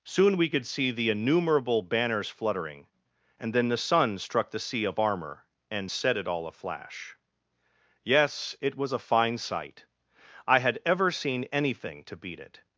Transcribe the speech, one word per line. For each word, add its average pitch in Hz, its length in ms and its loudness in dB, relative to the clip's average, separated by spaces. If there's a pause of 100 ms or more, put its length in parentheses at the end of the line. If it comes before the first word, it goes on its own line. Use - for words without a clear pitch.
Soon 196 340 4
we 170 120 2
could 131 160 0
see 131 260 -2
the 113 180 0
innumerable 123 720 2
banners 110 480 0
fluttering, 82 580 -4 (520)
and 113 140 -4
then 120 160 4
the 120 80 2
sun 127 400 2
struck - 340 -2
the 110 80 -6
sea 113 240 -4
of 98 160 -2
armor 90 460 -2 (240)
and 98 220 -6
set 127 280 -2
it 95 100 -4
all 82 240 -4
aflash. - 640 -12 (920)
Yes, 143 560 0
it 143 160 -2
was 135 160 -4
a 120 60 -4
fine 117 400 2
sight; - 460 -8 (640)
I 127 140 6
had 123 260 0
ever 185 240 2
seen 127 420 -4
anything 117 520 -4
to 95 120 -14
beat 85 240 -12
it. - 200 -20 (160)